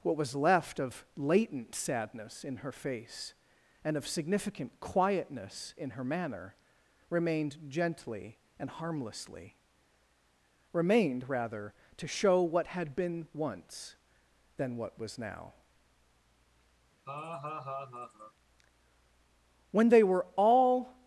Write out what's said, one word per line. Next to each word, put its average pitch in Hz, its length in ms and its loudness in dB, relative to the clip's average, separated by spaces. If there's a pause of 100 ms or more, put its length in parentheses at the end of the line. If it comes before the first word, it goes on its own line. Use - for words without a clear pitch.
What 165 160 0
was 139 180 -2
left 160 440 2
of 131 260 -6 (100)
latent 156 600 2
sadness 113 680 -6
in 135 140 -6
her 139 140 -8
face, - 640 -8 (500)
and 151 140 -2
of 135 100 -4
significant 175 720 -4
quietness 170 960 -2
in 139 140 -6
her 131 120 -8
manner, 123 520 -6 (540)
remained 156 480 0 (100)
gently 131 680 -6 (220)
and - 100 -6
harmlessly 127 880 -8 (1160)
remained 170 540 2
rather 113 460 -4 (240)
to 160 100 -8
show 180 340 4
what 170 260 2
had 165 280 -6
been 170 380 -4
once 131 600 -8 (600)
than 123 220 -4
what 113 200 -8
was 110 220 -10
now. 90 320 -10 (4000)
When 226 140 8
they 233 120 12
were 185 320 4
all 254 580 6 (160)